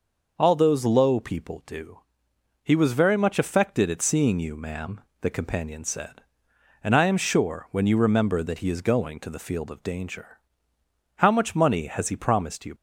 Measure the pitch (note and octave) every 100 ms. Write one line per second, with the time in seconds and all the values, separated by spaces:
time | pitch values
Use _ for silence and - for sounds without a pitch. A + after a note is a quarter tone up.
0 | _ _ _ - E3+ D#3 D#3 C#3+ A#2+ A#2
1 | C3+ B2 - F2 - D#2+ - D#2+ D#2+ E2+
2 | _ _ _ _ _ _ - D#3+ D3 A#2+
3 | F3 G#3 G3+ - - G3 G3 - F2+ E2+
4 | - D#3 C#3 F2+ D#2+ D2+ D#2+ D2+ E2 G#2
5 | _ _ - - E2 F2+ D#2 D#2 D#2+ -
6 | D#2 - _ _ _ _ _ _ A2 B2+
7 | F3+ F#3+ - - F#2 E2 - F#2+ G2+ A2
8 | A2+ A2 G#2+ F2 E2 E2 F#2 E2+ G2+ B2
9 | D#2 D2+ - D#2+ - F2 D2 D2 - F2+
10 | F#2 - - - _ _ _ _ _ _
11 | _ - G3 A3+ A3 D#3+ D#3+ F2+ D2+ -
12 | - G2 - A2 D#2+ - - C#2+